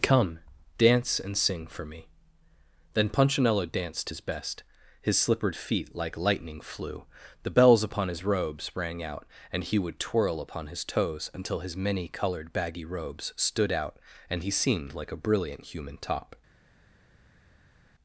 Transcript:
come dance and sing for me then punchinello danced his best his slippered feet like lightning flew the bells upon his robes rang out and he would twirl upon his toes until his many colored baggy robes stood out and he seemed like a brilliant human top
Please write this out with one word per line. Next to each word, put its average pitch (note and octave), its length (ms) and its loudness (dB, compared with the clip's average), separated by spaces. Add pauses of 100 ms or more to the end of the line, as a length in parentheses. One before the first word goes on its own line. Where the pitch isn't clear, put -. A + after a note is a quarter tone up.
come G2 380 4 (400)
dance A#2+ 400 6
and G2+ 180 -4
sing E2 300 -2
for - 180 -10
me D#2 240 -14 (880)
then G#2+ 140 2
punchinello A#2+ 580 4
danced F2 420 -4
his - 140 -8
best - 420 -6 (400)
his G#2 160 2
slippered G#2+ 380 2
feet - 380 -4
like E2+ 220 -4
lightning E2 440 0
flew D#2 440 -8 (380)
the G2+ 80 -2
bells A#2+ 320 10
upon G#2+ 260 0
his F2 160 -6
robes F2 500 0
rang E2+ 280 -4
out D2+ 240 -8 (260)
and F#2 120 -2
he G#2+ 140 0
would F2 200 -2
twirl F#2 420 0
upon D2+ 280 -8
his E2+ 160 -8
toes F#2 500 -2
until F#2 260 -4
his E2+ 160 -8
many F#2+ 300 -2
colored E2 460 -4
baggy E2+ 320 -4
robes D#2+ 500 -8
stood - 380 0
out D#2 260 -2 (320)
and F2 140 -2
he G2 80 -2
seemed D#2 420 0
like D2+ 160 -8
a E2+ 60 -6
brilliant E2+ 480 0
human C#2+ 320 -10
top - 400 -6 (1700)